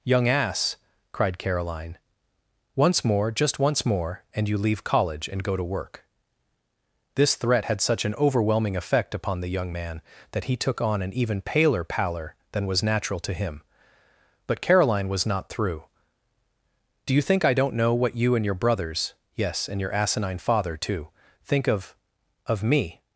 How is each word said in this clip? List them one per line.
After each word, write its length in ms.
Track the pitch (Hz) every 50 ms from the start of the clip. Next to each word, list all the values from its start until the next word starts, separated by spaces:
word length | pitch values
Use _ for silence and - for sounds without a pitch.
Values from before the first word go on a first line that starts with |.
| _
"Young 240 | 123 127 127 123
ass!" 500 | 120 131 143 127 98 95 - - - - _ _ _ _ _ _ _
cried 260 | - - 110 95 90
Caroline. 600 | - - 101 90 87 87 85 82 80 82 82 82 - _ _ _ _ _ _ _ _ _ _ _ _ _ _ _
"Once 300 | 135 143 175 180 - -
more, 240 | 117 104 101 104 113
just 300 | 110 - 147 147 - -
once 260 | 135 147 151 - -
more 380 | 123 104 92 82 82 90 - _ _ -
and 160 | 107 107 104
you 80 | 104
leave 260 | 98 101 110 107 104 _
college 440 | - - 127 101 85 78 78 -
and 160 | - - 95 92
go 120 | 101 95
to 80 | 90 90
work." 400 | 87 98 87 69 - - - _ _ _ _ _ _ _ _ _ _ _ _ _ _ _ _ _ _ _ _ _ _ _
This 220 | - 143 139 -
threat 300 | - - 117 123 113 98
had 180 | - 110 101
such 240 | - - 117 - -
an 100 | 107 107
overwhelming 600 | - 147 143 131 123 107 107 107 110 113 104 95
effect 360 | 90 - - - 123 107 _ -
upon 280 | 92 - 101 95 90
the 80 | 90 90
young 260 | 90 92 92 90
man 300 | 85 87 85 85 82 80 _ _ - - - _
that 120 | - 101 -
he 120 | - 127
took 260 | 120 - 139 123 -
on 180 | 120 110 107 98
an 140 | 92 95 -
even 260 | 127 123 110 107 98
paler 420 | - - - 156 160 156 117 90
pallor 520 | 82 _ - - 101 90 85 85 78 78 - _ _ _
than 160 | - 104 98
was 160 | 95 95 90
natural 360 | 107 107 107 107 - - 98 87
to 120 | - -
him. 300 | 90 78 101 87 73 71 _ _ _ _ _ _ _ _ _ _ _ _ _ _ _ _ _
But 160 | - 117 -
Caroline 480 | - - 180 185 156 123 107 101 98 95
was 160 | 98 92 -
not 240 | 110 98 95 - _
through. 360 | - - 110 95 82 78 - _ _ _ _ _ _ _ _ _ _ _ _ _ _ _ _ _ _ _ _ _ _ _ _
"Do 80 | - 131
you 80 | 143
think 200 | 139 - 190 190
I 120 | - 147 127
don't 200 | 131 131 143 -
know 200 | 117 113 117 120
what 200 | 120 123 120 -
you 200 | 117 120 123 123
and 100 | 113 107
your 100 | 101 98
brothers, 600 | 92 117 120 117 95 87 80 78 - - - - _ _ _ _
yes, 320 | - 104 87 85 - -
and 140 | - 101 98
your 120 | 95 -
asinine 460 | - 104 107 101 - 113 104 95 92 90
father 380 | - - 117 110 92 87 80
too, 320 | - - - 104 82 76 - _ _ _ _ _ _
think 240 | _ - 147 139 131
of 280 | 135 110 98 92 - - _ _ _ _ _ _ _ _ _ _
of 180 | - 117 95
me? 380 | 104 113 147 147 98 82 - _ _ _ _